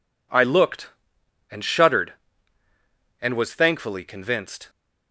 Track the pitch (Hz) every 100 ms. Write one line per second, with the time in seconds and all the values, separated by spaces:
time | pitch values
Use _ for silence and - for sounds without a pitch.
0 | _ _ _ 127 123 165 175 - - _
1 | _ _ _ _ _ 104 - - 165 120
2 | 85 - _ _ _ _ _ _ _ _
3 | _ _ 120 120 113 - 165 160 113 95
4 | 85 98 95 120 95 - - _ _ _
5 | _